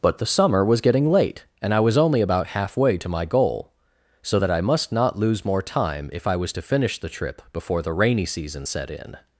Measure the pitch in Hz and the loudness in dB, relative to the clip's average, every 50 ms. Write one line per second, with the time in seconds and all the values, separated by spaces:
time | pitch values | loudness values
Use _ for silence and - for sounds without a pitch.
0 | - 87 - - 113 - - - 190 180 104 95 98 107 117 113 - 123 120 135 | 2 2 0 0 -4 -2 2 2 4 4 4 4 4 4 2 4 4 2 2 4
1 | 147 156 175 196 120 - - - - _ _ _ - 101 107 107 110 113 110 139 | 2 4 4 2 2 0 -4 -12 -20 _ _ _ -4 0 2 2 2 4 4 4
2 | 160 165 147 120 107 95 92 92 87 - - 101 101 98 - 123 135 131 101 85 | 4 4 2 2 2 2 0 0 -2 -2 -4 -4 -4 -4 -2 0 2 2 2 0
3 | - 90 87 82 85 80 - 131 127 80 57 52 - _ _ _ _ _ _ _ | -4 -4 -4 -4 -4 0 2 2 2 2 0 -6 -10 _ _ _ _ _ _ _
4 | _ _ _ _ - - 110 101 98 90 87 82 90 110 151 160 - - 117 113 | _ _ _ _ -4 0 2 2 2 2 2 0 2 0 0 0 -2 -2 0 2
5 | 120 117 - 98 107 113 110 98 - 104 95 95 - - - 147 110 80 71 73 | 2 0 0 0 0 0 0 0 0 -2 -2 -2 -2 -2 -2 -2 -2 -2 -4 -6
6 | 73 69 69 87 - 101 92 90 90 85 - 95 - - 135 139 131 110 - - | -8 -8 -10 -6 -2 -2 -2 0 -2 -4 -6 -10 -4 -2 0 0 0 -2 -4 -6
7 | - 78 - - - 65 - - - - - 85 - - 90 85 80 82 82 87 | -10 -12 -8 -8 -8 -8 -8 -12 -20 -10 -10 -10 -4 -2 -2 -2 -2 -2 0 2
8 | 107 120 123 110 92 - - 85 76 73 71 71 69 - - - 69 - 76 71 | 2 2 2 0 -2 -4 -4 -8 -8 -8 -10 -10 -10 -8 -6 -6 -8 -8 -10 -12
9 | - - - - _ _ _ | -12 -16 -16 -18 _ _ _